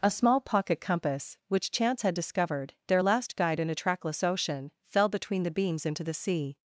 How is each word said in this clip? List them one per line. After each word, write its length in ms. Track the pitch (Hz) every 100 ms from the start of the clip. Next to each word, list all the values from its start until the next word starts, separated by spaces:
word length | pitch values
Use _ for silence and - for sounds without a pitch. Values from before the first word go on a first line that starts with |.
A 60 | 202
small 320 | - 240 262
pocket 400 | - 214 - 160
compass, 560 | - 175 147 139 - - _
which 220 | 190 -
chance 320 | - 233 254
had 140 | 196
discovered, 580 | 175 - - 175 143 139 _ -
their 140 | 185
last 340 | 190 233 -
guide 240 | - 170 160
in 100 | 165
a 60 |
trackless 500 | 160 190 180 160 156
ocean, 500 | 175 185 - 143 135 _
fell 260 | _ 202 202
between 360 | 196 - 190
the 60 | 175
beams 360 | 160 196 160 156
into 180 | 151
the 80 | 165
sea. 460 | 160 - 170 139 143 _